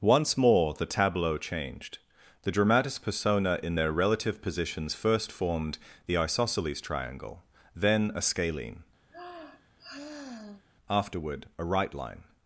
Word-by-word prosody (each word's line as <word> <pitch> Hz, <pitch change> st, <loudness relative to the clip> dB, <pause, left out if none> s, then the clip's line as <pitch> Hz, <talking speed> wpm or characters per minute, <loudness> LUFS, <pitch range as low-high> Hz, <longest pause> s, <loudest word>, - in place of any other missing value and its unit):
Once 145 Hz, +8 st, +5 dB
more 115 Hz, -12 st, +5 dB
the -, -, -4 dB
tableau 85 Hz, -5 st, +1 dB
changed. -, -, -7 dB, 0.4 s
The -, -, -2 dB
dramatis 120 Hz, +6 st, +4 dB
persona 100 Hz, -3 st, +1 dB
in 85 Hz, +1 st, -3 dB
their 80 Hz, -1 st, +1 dB
relative 100 Hz, +7 st, +1 dB
positions 75 Hz, -1 st, -4 dB
first 110 Hz, 0 st, +1 dB
formed 80 Hz, -6 st, -3 dB, 0.3 s
the 90 Hz, -, 0 dB
isosceles 85 Hz, -, 0 dB
triangle, 65 Hz, 0 st, -8 dB, 0.3 s
then 105 Hz, +1 st, +3 dB
a -, -, -4 dB
scalene, 85 Hz, 0 st, -1 dB, 2.0 s
afterward 95 Hz, -8 st, -3 dB
a 85 Hz, -, -5 dB
right 95 Hz, +3 st, 0 dB
line. -, -, -10 dB
95 Hz, 115 wpm, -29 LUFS, 80-105 Hz, 2.0 s, Once